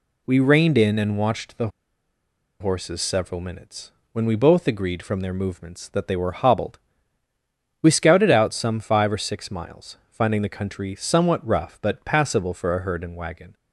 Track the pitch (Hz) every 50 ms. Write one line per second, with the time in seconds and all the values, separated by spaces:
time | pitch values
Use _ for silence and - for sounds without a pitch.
0 | _ _ _ _ _ - 131 131 131 135 147 151 165 165 143 120 107 104 107 107
1 | 104 104 104 101 104 107 113 - - - - - 117 107 _ _ _ _ _ _
2 | _ _ _ _ _ _ _ _ _ _ _ _ - 98 92 87 - - 90 82
3 | - - - 95 90 - 90 87 87 92 85 85 - _ - - - - _ _
4 | _ _ _ 117 113 113 110 107 131 151 175 175 - - 113 101 98 90 87 85
5 | - - 110 92 92 92 92 92 98 95 87 - - 82 87 - - - _ 101
6 | 95 - 98 87 90 90 87 - - 131 113 85 - - - _ _ _ _ _
7 | _ _ _ _ _ _ _ _ _ _ _ _ _ _ _ _ - 160 151 -
8 | - 160 165 190 220 185 135 110 110 101 - - - 113 110 110 - - 110 107
9 | 104 104 107 101 - - 104 - - - 98 87 82 - - - - - - _
10 | _ _ _ _ 113 110 107 104 104 98 - - 104 98 - - 101 95 95 -
11 | - - - 170 175 175 165 - - 113 104 82 78 - - _ - 107 - _
12 | _ - - 151 147 - - 113 87 90 87 - - 87 87 90 90 98 87 85
13 | 90 85 85 85 85 82 85 _ 87 92 98 _ _ _